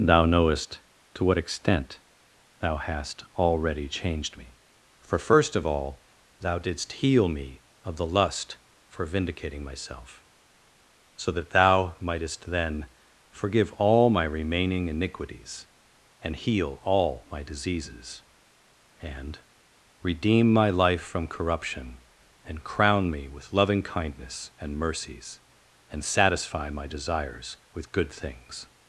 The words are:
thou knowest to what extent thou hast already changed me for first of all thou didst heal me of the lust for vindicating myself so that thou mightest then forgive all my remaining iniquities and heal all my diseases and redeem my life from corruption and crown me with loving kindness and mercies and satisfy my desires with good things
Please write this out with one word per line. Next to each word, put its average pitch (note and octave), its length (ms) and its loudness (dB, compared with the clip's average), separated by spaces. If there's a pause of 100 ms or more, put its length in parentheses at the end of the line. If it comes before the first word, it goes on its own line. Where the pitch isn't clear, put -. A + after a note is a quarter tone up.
thou E2 220 8
knowest E2 540 4 (340)
to - 100 -4
what F2+ 140 4
extent E2 600 -2 (600)
thou D#2+ 180 -2
hast - 460 -8 (140)
already D#2+ 500 0
changed D#2 520 -6
me - 180 -20 (460)
for - 180 -2
first - 380 4
of D#2+ 80 -2
all C#2 360 -4 (380)
thou F2 180 -2
didst - 460 -6
heal C3 240 4
me C#2 360 -6 (200)
of E2 140 -8
the E2+ 100 -2
lust F2+ 480 0 (320)
for - 180 -6
vindicating E2 560 -4
myself C2 600 -14 (920)
so - 140 -2
that E2+ 180 -6
thou F#2 500 6
mightest E2+ 460 -6
then E2 400 -4 (440)
forgive G#2 440 0
all A2+ 360 6
my F2+ 140 4
remaining F2 640 -2
iniquities - 800 -8 (540)
and D#2+ 160 -6
heal E2+ 480 -2
all F2+ 440 0
my D2 140 -10
diseases D2+ 760 -8 (800)
and C#2 380 -12 (640)
redeem A2 520 4
my G#2+ 160 6
life F2+ 320 4
from E2 260 -6
corruption D#2+ 680 -6 (480)
and D#2 180 -10
crown G2+ 480 2
me C#2+ 160 -8
with C#2 240 -16
loving G2 320 4
kindness D2+ 680 -8 (100)
and D2 160 -6
mercies - 640 -6 (500)
and D2 140 -8
satisfy E2+ 640 0
my D2 180 -8
desires D2+ 720 -8 (160)
with D#2+ 180 -12
good E2+ 180 -2
things - 580 -14 (200)